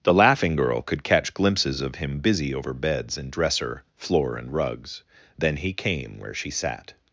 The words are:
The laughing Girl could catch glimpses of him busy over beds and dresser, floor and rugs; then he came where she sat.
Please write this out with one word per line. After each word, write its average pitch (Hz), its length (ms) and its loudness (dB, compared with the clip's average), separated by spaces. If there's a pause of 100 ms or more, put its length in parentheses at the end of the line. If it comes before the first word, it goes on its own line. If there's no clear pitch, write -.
The 90 100 6
laughing 98 440 6
Girl 62 260 2
could 76 220 -4
catch - 320 2
glimpses 95 460 2
of 67 160 -4
him 71 240 -4
busy 76 340 2
over 69 180 -4
beds 65 440 -2
and 67 160 -8
dresser, 71 500 -2 (140)
floor 67 400 0
and 60 160 -10
rugs; 62 500 -4 (340)
then 78 200 0
he 92 160 -4
came 65 460 -4
where 50 160 -12
she - 160 -8
sat. - 420 -6 (200)